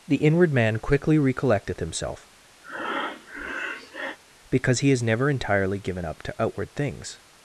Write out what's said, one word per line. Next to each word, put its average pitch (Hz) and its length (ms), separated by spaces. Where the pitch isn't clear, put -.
The 147 80
inward 156 360
man 113 280
quickly 156 400
recollecteth 127 600
himself, 80 480
because 127 280
he 139 140
is 120 100
never 117 260
entirely 101 520
given 90 260
up - 200
to - 140
outward 110 360
things. 113 480